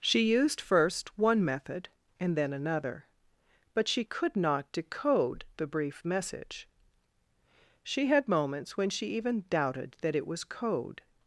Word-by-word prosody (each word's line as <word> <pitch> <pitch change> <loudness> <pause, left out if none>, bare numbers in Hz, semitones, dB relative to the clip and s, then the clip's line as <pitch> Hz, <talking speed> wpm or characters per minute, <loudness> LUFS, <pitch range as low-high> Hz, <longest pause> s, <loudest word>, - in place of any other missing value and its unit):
She - - +6
used 240 +7 +4
first 180 +1 +2
one 220 -2 +5
method 145 +5 -4 0.3
and 180 -2 0
then 145 -2 0
another, 140 -2 -3 0.7
but 220 -1 +2
she 245 - +2
could 330 +6 -3
not 145 -6 +1
decode 265 - 0
the 155 - -3
brief 150 -1 -4
message. 190 +1 -4 1.1
She 275 0 0
had 285 -1 +5
moments 145 0 -1
when 195 0 +1
she 200 +3 -3
even 225 -4 -2
doubted 130 -6 -1
that 160 -2 0
it - - -1
was 165 0 -5
code. 230 -2 -4
180 Hz, 145 wpm, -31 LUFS, 150-225 Hz, 1.1 s, She